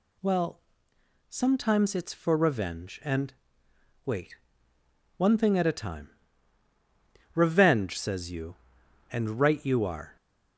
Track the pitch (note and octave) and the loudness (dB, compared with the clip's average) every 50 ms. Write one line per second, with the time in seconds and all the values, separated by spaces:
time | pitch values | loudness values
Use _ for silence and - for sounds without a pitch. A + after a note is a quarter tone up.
0 | _ _ _ _ - G3 F#3+ F3+ F3 E3 - _ _ _ _ _ _ _ _ _ | _ _ _ _ -2 0 0 0 0 -2 -6 _ _ _ _ _ _ _ _ _
1 | _ _ _ _ _ _ - - B3+ C4 C4+ B3+ - A3 G#3+ G#3 G#3 G3+ - F3+ | _ _ _ _ _ _ -6 -2 2 2 2 2 2 0 2 2 2 2 0 -4
2 | E3+ - - - - E3+ D#3+ D#3 D#3+ D#3+ C#3 A#2 G2 F2 E2 E2+ F2 G2 - - | -6 -6 -14 -6 0 0 2 4 2 0 2 0 -4 -4 -4 -8 -12 -14 -16 -12
3 | - D3+ C3+ C3+ C#3 C3+ _ _ _ _ _ _ _ _ _ _ _ _ _ _ | -4 -2 -2 -2 -2 -4 _ _ _ _ _ _ _ _ _ _ _ _ _ _
4 | _ C3+ A#2 F#2 E2+ - - _ _ _ _ _ _ _ _ _ _ _ _ _ | _ -6 -6 -6 -6 -12 -20 _ _ _ _ _ _ _ _ _ _ _ _ _
5 | _ _ _ _ F3+ G3+ A3+ G#3+ A3+ G#3+ G3 F#3 F3 E3 D3+ - - F#2+ E2 D2+ | _ _ _ _ 2 2 2 4 2 2 2 2 2 0 -2 -2 -8 -10 -10 -10
6 | D2 - _ _ _ _ _ _ _ _ _ _ _ _ _ _ _ _ _ _ | -14 -18 _ _ _ _ _ _ _ _ _ _ _ _ _ _ _ _ _ _
7 | _ _ _ _ _ _ _ E3 E3+ E3 D#3+ F#3 G3 F3 C3+ A2 G2 F2 - - | _ _ _ _ _ _ _ 2 2 4 6 6 6 6 6 4 0 -4 -6 -8
8 | - A2 G2 F#2 F2 F2 F2+ E2 D#2+ D#2+ - _ _ _ _ _ _ _ _ _ | -6 -6 -6 -6 -8 -8 -8 -10 -10 -10 -14 _ _ _ _ _ _ _ _ _
9 | _ _ - A#2+ A2+ G#2+ A2 A#2 C#3 D3+ D#3 - - C3+ C3 A#2+ G#2 F#2 E2 D#2 | _ _ -6 -4 -4 -4 0 2 2 2 2 0 -2 -2 0 0 0 -2 -4 -8
10 | D2+ - - _ _ _ _ _ _ _ _ | -12 -16 -20 _ _ _ _ _ _ _ _